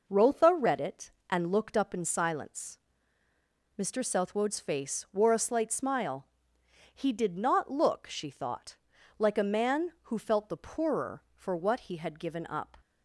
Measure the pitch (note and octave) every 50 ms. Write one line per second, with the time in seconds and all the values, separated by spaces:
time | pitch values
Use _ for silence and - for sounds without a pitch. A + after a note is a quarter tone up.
0 | _ _ F#3+ G#3 A3 C4+ C#4+ - E4 E4 F4+ E4+ B3 F#3+ D3 C3 C#3+ F3 - -
1 | - - _ _ _ - F#3+ F3 E3+ E3+ F#3 G#3+ A3 - - A3 G3 - - F#3
2 | E3+ - - F#3 E3+ E3 D#3+ C#3+ A2 - _ - - - - _ _ _ _ _
3 | _ _ _ _ _ _ _ _ _ _ _ _ _ _ _ - G3 - - C4
4 | B3 - - F#3+ F3+ - - G#3 G#3 G#3 G3+ - - - D#3 C#3 C#3 C#3 - -
5 | - _ - F#3+ G#3+ A3+ A3+ A3+ - - A#3+ A#3 A3+ A3+ - - C4+ C4 C4+ B3+
6 | G#3 D3 C3 C3+ - _ _ _ _ _ _ _ _ _ _ - - - _ -
7 | - C4+ A#3 G3+ A#3 G3+ E3+ F3+ A3 C4+ E4+ F#4+ - - C4+ C#4+ E4 C3+ - -
8 | - - - - - C#3+ - _ C#3+ B2 A#2+ - _ - - _ _ _ _ _
9 | - - _ _ G#3+ G#3+ G#3 A3+ G#3 G3+ G3+ G#3+ A#3 B3 C#4 D4+ F4 F4 _ _
10 | _ - A#3+ G#3 - - A3 G#3 G#3+ _ E3+ - - - - - D#4+ D#4+ B3+ E3+
11 | B2+ G2 F#2+ - _ _ _ _ - G3 F#3 E3 E3 G3+ A#3+ B3+ - - F3+ D#3
12 | D#3+ E3 D3+ D#3+ - E3 D#3+ E3+ E3 - D3+ D3+ - _ - - _ _ _ _